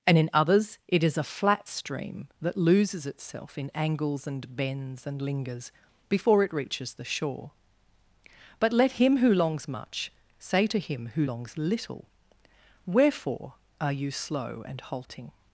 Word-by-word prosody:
And 175 -2 +9
in 160 0 +5
others 195 +8 +5
it 175 -2 +3
is 165 -2 +3
a 155 - +1
flat 205 +7 +1
stream - - -7
that 175 +4 -3
loses 185 -1 +4
itself 140 - -11
in 140 -1 -6
angles 150 -2 -2
and 135 -3 -8
bends 135 -1 -5
and 140 -1 -6
lingers 130 -3 -5 0.4
before 200 +1 +5
it 195 - -3
reaches 135 -4 -4
the - - -13
shore. - - -4 1.1
But 225 +1 +3
let 255 +2 +5
him 260 +3 +5
who 250 -4 +6
longs 165 -4 +1
much 135 - -6 0.3
say 190 +3 +2
to 215 0 0
him 125 - -7
who 155 -2 +2
longs 120 -3 -4
little, 205 +10 -3 0.8
"Wherefore 270 +10 +2 0.2
are 145 -2 0
you 140 0 -4
slow 130 -5 -5
and 130 - -10
halting?" 130 -1 -11
155 Hz, 155 wpm, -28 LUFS, 135-200 Hz, 1.1 s, And